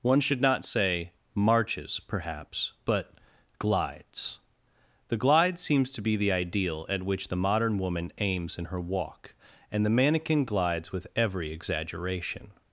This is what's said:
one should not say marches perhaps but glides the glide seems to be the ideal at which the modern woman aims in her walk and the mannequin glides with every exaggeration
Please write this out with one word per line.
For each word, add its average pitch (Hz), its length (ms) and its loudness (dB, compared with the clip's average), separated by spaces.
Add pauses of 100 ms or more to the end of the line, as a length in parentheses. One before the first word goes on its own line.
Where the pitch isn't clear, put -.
one 127 180 4
should 139 220 0
not 131 240 2
say 90 480 0 (220)
marches 107 640 2
perhaps - 720 -6 (120)
but 101 280 0 (460)
glides 85 800 -2 (720)
the 113 80 0
glide 160 420 4
seems 135 340 2
to - 80 -8
be 107 160 2
the 101 140 2
ideal 90 580 0
at 95 140 -2
which 95 260 -2
the 90 80 -2
modern 107 420 0
woman 87 400 -2
aims 92 400 -2
in 87 80 -6
her 90 120 -6
walk 87 560 -6 (360)
and 107 140 0
the 107 60 2
mannequin 147 540 2
glides 87 480 0
with 90 140 -6 (100)
every 92 340 0
exaggeration 87 1000 -6 (220)